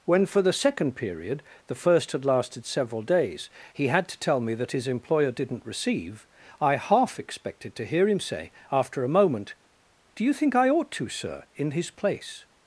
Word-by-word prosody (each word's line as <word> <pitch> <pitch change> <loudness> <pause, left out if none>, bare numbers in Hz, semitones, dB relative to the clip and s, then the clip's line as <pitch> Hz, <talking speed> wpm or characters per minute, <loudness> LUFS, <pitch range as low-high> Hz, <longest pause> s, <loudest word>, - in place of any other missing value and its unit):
When 180 +3 +5
for 200 +2 +3
the 185 -2 +3
second 280 +7 +1
period - - -6 0.2
the - - -6
first 175 -2 +3
had 150 -4 -4
lasted 125 -2 0
several 115 -6 -3
days 180 +11 0 0.2
he 140 -1 0
had 180 +8 +2
to - - -10
tell 150 -7 +2
me 115 -1 -2
that 125 +2 -5
his 135 -1 -3
employer 130 +3 +1
didn't 125 -1 -6
receive, 225 - -4 0.3
I - - +4
half - - +3
expected - - -10
to - - -6
hear 180 +6 +3
him 200 -3 +2
say - - -6 0.2
after 135 0 0
a 125 - -1
moment 150 - +3 0.6
"Do 215 - -4
you 285 +3 +4
think 280 -2 +1
I 255 +1 +6
ought 305 -1 +2
to, - - -5
sir, - - -7
in 145 +1 -2
his 170 +2 -3
place?" 425 - -4
155 Hz, 195 wpm, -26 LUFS, 130-200 Hz, 0.6 s, I